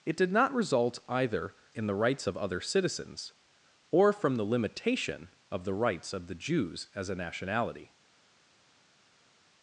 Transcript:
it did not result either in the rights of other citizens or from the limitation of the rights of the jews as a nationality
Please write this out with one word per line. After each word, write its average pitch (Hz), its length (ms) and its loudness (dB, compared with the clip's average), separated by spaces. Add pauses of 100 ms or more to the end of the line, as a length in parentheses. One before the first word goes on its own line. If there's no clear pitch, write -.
it 160 120 -2
did 185 140 4
not 254 220 4
result 139 540 2
either 110 480 0 (140)
in 110 180 -4
the 101 80 2
rights 117 320 2
of 90 100 0
other 90 240 -2
citizens - 720 -2 (580)
or 202 220 6
from 139 220 0
the 110 100 0
limitation 104 840 -2 (220)
of 92 140 -4
the 98 80 0
rights 101 400 0
of 90 140 -6
the 90 80 -8
jews 95 600 -4
as 98 140 -6
a 95 60 -4
nationality 87 800 -4 (1700)